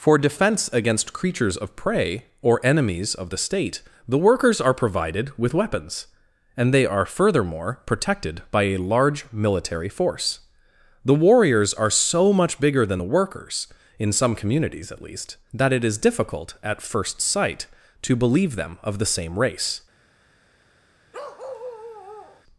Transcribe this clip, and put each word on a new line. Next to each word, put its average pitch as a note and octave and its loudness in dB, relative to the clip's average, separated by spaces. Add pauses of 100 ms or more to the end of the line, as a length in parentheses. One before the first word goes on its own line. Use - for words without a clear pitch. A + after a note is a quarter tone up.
For D#3 6
defense F#3 0
against A2+ 0
creatures A#2+ -2
of - -10
prey, B2 -2 (160)
or A#2 4
enemies A2+ 2
of F2+ -8
the F#2 -6
state, - -4 (240)
the A#2+ 0
workers A3+ 4
are C3 2
provided F#2 -2
with A#2+ 0
weapons; D#3+ -4 (500)
and B2+ 2
they C3+ 4
are G2 2
furthermore G#2+ 0
protected G2+ -4
by G#2 2
a G2 0
large C3 0
military G2 -2
force. - -4 (680)
The C3 6
warriors D#3 6
are G#2+ 0
so F#3 2
much F3+ 2
bigger C#3+ 4
than F#2+ 0
the F2+ -4
workers - -2 (320)
(in G#2+ 0
some A#2 0
communities, G#2+ -4
at - -16
least) - -14 (160)
that C3 2
it B2 2
is A2 0
difficult, A2 -2
at G#2+ -6
first - -6
sight, D#3 -4 (360)
to C3 0
believe B2+ 0
them E2 -10
of G2+ -4
the G#2 -2
same E2+ -6
race. - -4 (2750)